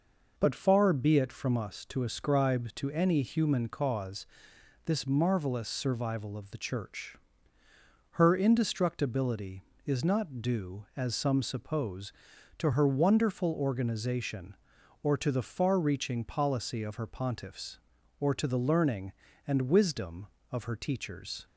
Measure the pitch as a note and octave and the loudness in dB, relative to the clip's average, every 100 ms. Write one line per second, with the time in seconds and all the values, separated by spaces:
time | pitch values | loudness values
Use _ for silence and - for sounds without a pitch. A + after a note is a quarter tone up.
0 | _ _ _ _ D3 - - G3 G3+ D3 | _ _ _ _ 0 2 4 6 6 4
1 | C#3+ D3+ B2+ - C3 A#2+ G#2 - - C3 | 4 4 2 -2 0 0 -2 -10 -8 -4
2 | A#2+ - - C#3 C3+ B2 A#2 - C#3 D3 | -4 -4 0 2 2 0 -4 -6 -4 0
3 | F#3 D#3 B2 D#3+ D#3 C3 A#2 - C#3+ A2+ | 2 2 0 0 2 2 0 -2 -2 0
4 | F#2+ G2+ - - - - - _ - D#3 | -4 -10 -16 -20 -20 -20 -20 _ -4 -2
5 | C3 C#3 E3+ F#3+ C#3+ B2 G#2+ - C#3 A#2 | 0 2 4 2 0 -2 -4 -4 -2 -2
6 | A#2 A2+ G#2 G#2 G2+ A#2 - B2 F#2 - | -2 -4 -6 -10 -10 -10 -6 -6 -6 -12
7 | - - _ _ _ _ _ - _ _ | -14 -18 _ _ _ _ _ -20 _ _
8 | _ - E3 F3+ G3+ A#3 A3+ - F3 - | _ 4 4 6 4 4 2 0 -2 0
9 | C#3 B2 C3 G#2+ G2 F#2 _ _ - C3 | -2 0 -2 -2 -6 -10 _ _ -4 0
10 | D#3 G#3 F#3 B2+ A#2+ A#2 F#2 G2 G#2+ - | 2 0 -2 -6 -2 -2 -4 -10 -12 -6
11 | B2+ - C#3+ C3+ B2+ B2 - D#3 A2+ F#2 | -4 -2 2 2 0 -8 -4 -2 -2 -6
12 | G2 - - - - - D#3+ C3+ C#3+ C3+ | -12 -16 -20 -20 -20 -2 0 4 4 4
13 | F3 G#3+ A3 - F3 D#3 C#3 B2+ A#2 A2 | 4 4 2 0 -2 0 -2 0 -2 -2
14 | B2 B2 - G2+ F2 - _ _ _ _ | -2 -4 -4 -10 -12 -18 _ _ _ _
15 | D3 C#3+ D#3 C3 - - F#3 F#3+ D3+ C#3 | 0 0 2 0 -4 0 2 2 2 0
16 | - A#2+ A2+ - C#3+ B2+ - A#2 G#2+ G#2 | -2 -4 -4 -2 0 0 -4 -6 -6 -6
17 | A2+ - B2+ A#2 F#2+ - - - _ _ | -8 -4 -4 -4 -10 -12 -14 -14 _ _
18 | _ _ C#3+ C3+ C#3+ B2 B2 E3 D#3 G#2 | _ _ 0 0 0 0 2 4 4 0
19 | F#2+ _ - _ - C#3 B2+ F#3 F#3+ B2+ | -8 _ -20 _ -2 0 4 4 4 -2
20 | F2+ E2+ G#2 _ _ B2 A#2 A2 - B2+ | -6 -8 -14 _ _ -6 -4 -6 -4 -4
21 | - F2 - - - | -6 -12 -12 -12 -12